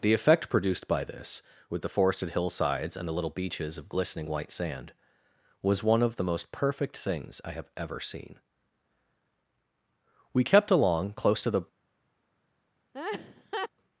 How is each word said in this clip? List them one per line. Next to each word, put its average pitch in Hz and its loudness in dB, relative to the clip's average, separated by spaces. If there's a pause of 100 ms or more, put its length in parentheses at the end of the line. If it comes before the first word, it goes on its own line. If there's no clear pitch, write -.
The 107 4
effect 151 4
produced 95 0
by 73 0
this, - -8 (280)
with 85 -4
the 85 -6
forested 92 2
hillsides 80 -2
and 87 -6
the 80 -4
little 82 -2
beaches 80 -4
of 71 -12
glistening 85 -2
white 76 -4
sand 71 -6 (680)
was 98 0
one 113 4
of 117 2
the 95 -2
most 85 -2
perfect 139 -4
things - -6
I 80 -8
have 78 -10
ever 80 -6
seen. - -10 (1900)
We 127 4
kept 202 6
along 101 4
close - 2
to 120 0
the 98 2 (2500)